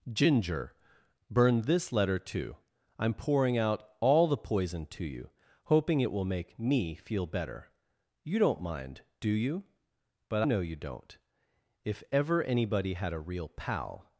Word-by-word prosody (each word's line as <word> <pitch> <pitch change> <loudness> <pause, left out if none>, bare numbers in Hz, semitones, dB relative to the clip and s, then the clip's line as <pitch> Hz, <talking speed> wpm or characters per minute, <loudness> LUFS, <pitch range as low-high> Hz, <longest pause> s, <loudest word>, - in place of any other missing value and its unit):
"Ginger, 110 - +2 0.5
burn 120 -1 +6
this 170 +8 +1
letter, 100 -5 +2
too. - - -6 0.4
I'm 115 +1 +1
pouring 135 -1 +2
out 110 -1 -1
all 145 +8 +7
the 145 -3 +1
poison 90 -6 -2
to 85 - -8
you, 65 -5 -9 0.4
hoping 155 0 +4
it 130 - +2
will 100 -1 -2
make 90 0 -5
me 115 - +1
feel 100 +1 -4
better. 80 - -6 0.5
You 200 +9 -1
don't 210 - +4
mind, 70 -7 -7 0.2
do 110 - -1
you? 130 - 0 0.7
But 110 0 +1
know 120 -7 +3
you 80 -2 -5
don't. 70 -4 -11 0.7
If 105 -1 -4
ever 155 +5 +3
anybody 105 -7 0
had 90 -1 -4
a 80 - -5
real 85 0 -7
pal... - - -7
105 Hz, 150 wpm, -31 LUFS, 90-130 Hz, 0.7 s, all